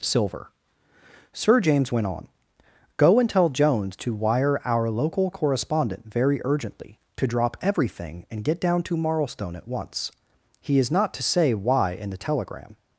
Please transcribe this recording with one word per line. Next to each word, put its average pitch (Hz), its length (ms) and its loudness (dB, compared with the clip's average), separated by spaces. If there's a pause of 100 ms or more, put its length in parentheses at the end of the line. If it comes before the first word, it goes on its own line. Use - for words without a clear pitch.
"Silver," - 500 -2 (800)
Sir 247 260 4
James 143 340 2
went 110 160 0
on, 82 200 -8 (720)
"go 180 220 8
and 240 100 2
tell 175 200 4
Jones 123 480 0
to 117 160 -4
wire 123 520 0
our 117 240 0
local 160 400 -2
correspondent 139 800 -2
very 135 320 0
urgently, - 560 -6 (180)
to 131 100 0
drop 120 340 0
everything 92 720 -2
and 107 120 -6
get 156 180 0
down 175 220 2
to 175 120 -4
Marlstone 160 600 -4
at - 120 -14
once. - 440 -8 (500)
He 139 180 2
is 123 100 0
not 190 240 0
to - 100 -10
say 156 300 2
why 104 380 2
in 101 180 -8
the 95 80 -6
telegram. - 580 -6 (240)